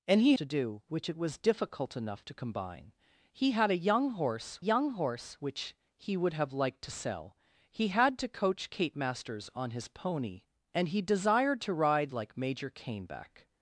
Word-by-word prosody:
And 195 +4 +8
he 280 +4 +9
to - - -4
do 125 -7 -2
which 160 +1 -4
it 170 - -4
was 165 -5 -3
difficult 210 - 0
enough 105 -4 -6
to - - -11
combine. 95 -8 -8 0.4
He 270 0 +2
had 220 -3 +5
a 185 - +5
young 220 +9 +4
horse 145 - -3
young 230 +10 +3
horse 140 - -3
which 140 -2 -5 0.2
he 200 -2 -3
would 180 -1 +2
have 150 -3 -1
liked 135 -2 -1
to - - -8
sell; - - -6 0.3
he 220 -1 0
had 250 +6 +5
to 255 - -2
coach 190 -2 -1
Kate 160 -6 -1
Masters 125 -6 -4
on 125 -1 -4
his 115 -3 -7
pony; 130 - -5 0.3
and 175 0 +2
he 210 +5 +1
desired 215 +7 +4
to 200 - -1
ride 150 -3 +3
like 110 -3 -6
Major 130 +1 -3
Caneback. 100 -8 -11
155 Hz, 185 wpm, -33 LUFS, 125-210 Hz, 0.4 s, he